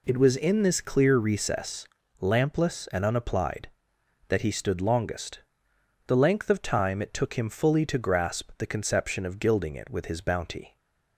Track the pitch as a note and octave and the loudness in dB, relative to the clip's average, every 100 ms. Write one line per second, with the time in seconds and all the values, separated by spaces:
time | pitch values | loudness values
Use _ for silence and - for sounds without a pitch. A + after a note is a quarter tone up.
0 | - B2 C3+ B2+ D#3 G#3+ G3 E3 - C3+ | -2 4 4 6 2 2 2 0 0 2
1 | C3+ C3 G#2+ G#2 - - - - - _ | 4 4 4 0 -2 -4 -6 -12 -16 _
2 | _ _ F#2+ A#2 C#3 - E3+ - - A2 | _ _ 0 2 0 0 -2 -2 -6 -2
3 | G#2 A#2+ - G2 D#2+ - - _ _ _ | 0 0 0 -2 -2 -6 -14 _ _ _
4 | _ _ _ F#2+ G#2 - - F2+ F#2+ A#2+ | _ _ _ -2 0 -2 -2 0 0 0
5 | G#2+ - - - _ _ _ _ _ _ | -2 -8 -12 -16 _ _ _ _ _ _
6 | - B2+ D3 G#3 - G3 - A2 F#2+ G2 | 0 4 4 2 0 0 2 0 0 -2
7 | G#2 - C3+ - A2+ - D#3 D#3 D#3 C3+ | -6 -4 -4 -2 -4 0 2 2 0 -2
8 | G#2+ F2+ E2+ - - - A2+ A2 - G2+ | 2 2 0 -6 -12 -10 -6 -4 0 -2
9 | - - F#2 G2 A2 G#2 D#2+ C2+ - F#2 | -2 -6 -6 -2 2 2 0 -8 -8 -8
10 | - E2 F2 F2+ E2+ - - _ _ _ | -6 -6 -2 -2 -4 -12 -14 _ _ _
11 | _ | _